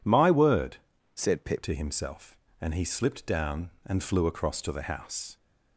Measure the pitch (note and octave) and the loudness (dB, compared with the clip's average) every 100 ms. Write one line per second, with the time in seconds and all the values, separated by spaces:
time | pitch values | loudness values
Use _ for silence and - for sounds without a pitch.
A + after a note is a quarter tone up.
0 | G#2 A#2+ E3+ D3+ D3+ G2+ C2 - _ _ | 6 6 6 6 6 4 0 -10 _ _
1 | _ - - E2+ - - - C#2+ D2+ - | _ -4 -2 -2 -2 -4 -4 -4 -4 -6
2 | C#2 D2 - _ _ _ E2+ E2 E2+ - | -8 -10 -20 _ _ _ -4 -2 -4 -2
3 | A#2 - - E2+ D2+ D2+ E2+ _ - F#2+ | -2 -2 -4 -2 -2 -4 -8 _ -4 -4
4 | - F#2 E2 - D#2 - - C#2 C2+ D2+ | 0 2 2 0 -4 -2 -6 -6 -6 -8
5 | - - - - _ _ _ | -10 -12 -12 -18 _ _ _